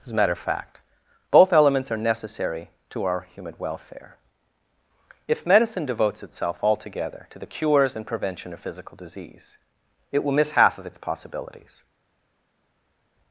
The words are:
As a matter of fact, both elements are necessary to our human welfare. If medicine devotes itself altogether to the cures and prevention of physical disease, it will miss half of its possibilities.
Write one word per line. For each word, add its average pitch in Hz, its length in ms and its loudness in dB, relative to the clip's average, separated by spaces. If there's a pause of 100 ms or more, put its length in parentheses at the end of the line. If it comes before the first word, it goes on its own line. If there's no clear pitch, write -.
As 123 80 -12
a 113 40 -6
matter 101 160 4
of 87 80 -2
fact, - 400 -6 (500)
both 185 240 8
elements 139 380 4
are 110 60 -2
necessary 98 720 -4 (200)
to 113 140 -6
our 90 300 -2
human 90 260 -12
welfare. - 580 -10 (1080)
If 151 180 0
medicine 185 400 4
devotes 110 380 -2
itself 87 380 -6
altogether 95 680 -4
to - 100 -18
the 95 60 -10
cures 143 500 0
and 131 100 -8
prevention 98 460 -6
of 85 80 -10
physical 90 380 -12
disease, - 600 -14 (540)
it 139 120 0
will 139 80 0
miss 147 200 2
half 110 260 6
of 92 80 -14
its 90 120 -12
possibilities. - 840 -10 (1500)